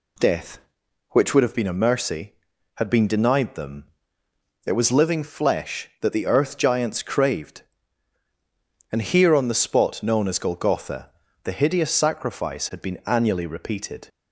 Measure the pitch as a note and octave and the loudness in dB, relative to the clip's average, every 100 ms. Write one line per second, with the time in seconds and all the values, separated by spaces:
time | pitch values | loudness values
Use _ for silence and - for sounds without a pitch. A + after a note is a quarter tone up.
0 | _ _ A2+ E2+ - - _ _ _ _ | _ _ 0 2 -6 -20 _ _ _ _
1 | _ A#2+ G#2 C#3+ A#2+ - G2+ F2+ A2+ B2 | _ 2 4 4 4 0 -2 0 2 0
2 | - D#2+ F#2+ _ _ _ _ - A2 A#2+ | -2 -6 -8 _ _ _ _ -6 2 4
3 | G#2+ G#2+ A#2 C#3 A#2+ - C#2+ C#2+ - _ | 4 2 2 2 0 -6 -10 -12 -16 _
4 | _ _ _ _ _ _ - G2+ A2+ B2+ | _ _ _ _ _ _ -4 0 2 2
5 | D#3+ D#3+ D3 - D3 F2 - - - _ | 2 0 -6 -2 0 0 -6 -12 -14 _
6 | G#2+ G#2+ F2+ B2 C#3+ - C#3 B2 A#2+ - | -2 -2 2 2 0 0 0 2 -2 -6
7 | - - C#3 F#2 D2 - _ _ _ _ | -4 0 0 0 -8 -20 _ _ _ _
8 | _ _ _ _ _ _ _ _ _ A2+ | _ _ _ _ _ _ _ _ _ -6
9 | G#2 F3+ F3+ D3+ B2+ A2+ - C3 G#2 - | 0 4 4 4 2 -2 0 2 2 0
10 | G#2+ A2+ G2 F2+ F#2 F2 G#2 F#2 - C#2 | -2 0 0 -2 -4 -2 0 0 -4 -10
11 | - _ _ _ - F#2 D3+ F3+ D#3 - | -12 _ _ _ -10 -2 0 0 -2 0
12 | D3+ - A#2+ - D#2+ C#2+ - F2+ F#2+ F2+ | 0 -2 -8 -6 -8 -6 -10 -8 -8 -8
13 | - A#2 A2+ F2+ E2+ E2 - G#2 - D2 | -2 0 2 0 -4 -8 -8 -8 -8 -12
14 | - _ _ | -16 _ _